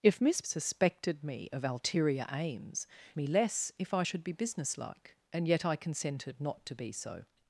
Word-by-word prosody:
If 210 -4 +9
Miss 305 +8 +5
Suspected 175 0 +1
me 140 -5 -6
of 135 - -5
ulterior 135 +1 +2
aims 155 +3 -3 0.3
me 145 -2 -1
less 205 +9 +3
if 185 0 -4
I 185 -2 +4
should 175 -1 -1
be 180 - -3
businesslike, 180 - -4 0.2
and 165 0 0
yet 170 0 +5
I 160 -2 +3
consented 145 -4 -4
not 145 -1 -4
to - - -7
be - - -7
so. - - -7
165 Hz, 175 wpm, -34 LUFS, 145-180 Hz, 0.3 s, If